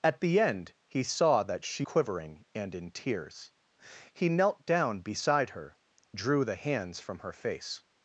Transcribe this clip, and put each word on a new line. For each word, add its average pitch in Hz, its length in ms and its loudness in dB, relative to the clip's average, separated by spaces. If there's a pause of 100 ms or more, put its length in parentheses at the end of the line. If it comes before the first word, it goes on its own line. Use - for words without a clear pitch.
At 160 180 2
the 180 180 4
end 110 340 0 (120)
he 131 180 -2
saw 135 400 4
that 95 220 -4
she - 220 -4
quivering 90 720 -2
and 101 200 -6
in 87 180 -8
tears. - 600 -6 (600)
He 175 160 0
knelt 185 360 2
down 135 360 2
beside 131 500 0
her, 73 240 -14 (380)
drew 127 320 2
the 101 100 -2
hands 98 440 -4
from 92 200 -8
her 90 120 -8
face. - 520 -6 (200)